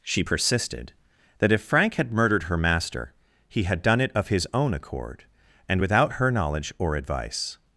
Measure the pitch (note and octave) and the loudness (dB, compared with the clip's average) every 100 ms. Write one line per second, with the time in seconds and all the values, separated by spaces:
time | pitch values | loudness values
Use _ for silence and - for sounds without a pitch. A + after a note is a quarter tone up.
0 | - - E2+ D#2+ - A#2+ - B1 - _ | -2 -2 0 0 0 0 -2 -10 -12 _
1 | _ _ _ _ G#2+ G#2+ - D3 G#3+ - | _ _ _ _ 2 2 2 2 2 0
2 | B2 A2 A2+ G#2 E2+ E2+ E2+ E2 - B1 | -2 0 2 2 0 0 2 2 -2 -8
3 | A#1+ _ _ _ _ A#2+ F2+ F2 A2+ A#2 | -10 _ _ _ _ -4 -2 0 2 2
4 | C3 G#2 - F#2+ - B2 C#3+ F2 - C2 | 2 -2 0 -2 0 -2 0 -2 -6 -10
5 | A#1 - - _ _ _ - F#2+ F#2 G#2+ | -8 -14 -20 _ _ _ -2 0 4 4
6 | B2 - B2+ A#2+ D2+ D2+ D2 - F2 D2+ | 2 0 0 0 -2 -4 -6 -4 -2 -2
7 | C2 C2+ A1 - - - _ | -4 -6 -6 -8 -10 -12 _